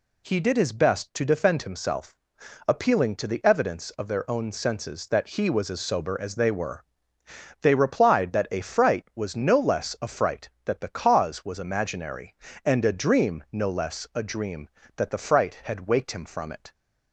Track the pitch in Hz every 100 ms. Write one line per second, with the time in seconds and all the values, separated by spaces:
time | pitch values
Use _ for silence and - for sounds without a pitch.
0 | _ _ - 185 185 247 147 110 151 98
1 | - - 139 151 190 165 - 90 - 69
2 | - _ _ _ - - - - - 233
3 | 120 101 110 117 - 190 98 85 - -
4 | 101 101 - 117 113 - 127 107 - 78
5 | - 110 - - 208 113 98 92 - 92
6 | 82 98 101 101 113 98 78 64 _ _
7 | _ _ _ - - - 151 139 135 -
8 | 233 131 92 104 - 95 - - 247 98
9 | _ - 104 113 139 262 208 85 - -
10 | 117 - 95 71 - _ - 101 - -
11 | 233 220 87 80 98 92 90 98 107 92
12 | 78 65 67 _ - - 151 127 107 98
13 | 151 262 123 80 - 107 101 90 78 -
14 | - 120 110 110 101 82 71 _ - -
15 | 104 104 - 147 92 - - 104 92 123
16 | - 95 85 - 80 76 - _ _ _
17 | _